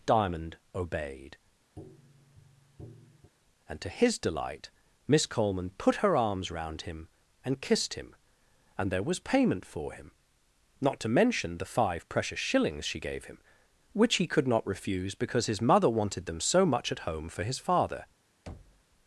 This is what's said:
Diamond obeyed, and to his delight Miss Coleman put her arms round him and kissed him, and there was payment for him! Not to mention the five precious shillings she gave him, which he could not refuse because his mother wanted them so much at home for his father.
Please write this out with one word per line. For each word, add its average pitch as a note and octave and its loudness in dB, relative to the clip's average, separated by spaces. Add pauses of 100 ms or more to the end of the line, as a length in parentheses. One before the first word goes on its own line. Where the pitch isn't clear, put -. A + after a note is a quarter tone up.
Diamond F2 2 (180)
obeyed, D2+ -6 (2250)
and D#2 -10
to F2 -6
his - 2
delight D2 -6 (380)
Miss D3+ 4
Coleman F#2+ -2
put - 2
her F#3+ 2
arms F#2+ 0
round D#2+ -8
him D#2+ -10 (360)
and C3+ -2
kissed - 0
him, B1+ -14 (640)
and G2+ 0
there F#2+ 0
was E3+ -2
payment G3+ 2
for D2+ -8
him! - -18 (680)
Not C3 0
to A2+ -2
mention B2+ 2
the F#2 -6
five F#2 0
precious - -4
shillings E2 0
she - -6
gave C#2 -6
him, A#1+ -16 (560)
which A3 4
he E3+ 0
could C3 2
not A2+ 2
refuse F#2+ -4
because A#2+ -2
his G#2+ -2
mother D#3+ 6
wanted G#2 -2
them E2 -6
so F#3+ 4
much B2 0
at - -6
home D#2+ -6
for F2+ -6
his C3 -2
father. D#3+ 0 (1000)